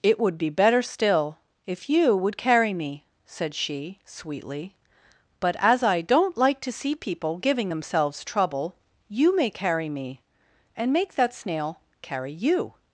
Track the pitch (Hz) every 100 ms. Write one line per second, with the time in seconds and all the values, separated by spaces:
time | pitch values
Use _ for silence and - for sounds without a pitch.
0 | 202 220 214 165 160 156 208 240 240 -
1 | 208 175 151 156 _ _ - 180 - 311
2 | 311 196 190 208 254 240 226 180 147 143
3 | _ _ _ - 160 151 - 143 156 190
4 | _ - 156 143 95 143 185 _ _ _
5 | _ _ _ _ 180 - 208 247 233 175
6 | 170 269 381 277 262 269 - - 277 294
7 | - 170 156 170 180 - 196 160 - 170
8 | 147 147 - 214 180 139 165 _ _ _
9 | _ 208 320 381 240 - 190 165 156 143
10 | 131 135 _ _ _ _ _ - 240 302
11 | 381 - 240 - 196 160 151 170 _ _
12 | - 135 131 160 240 359 110 _ _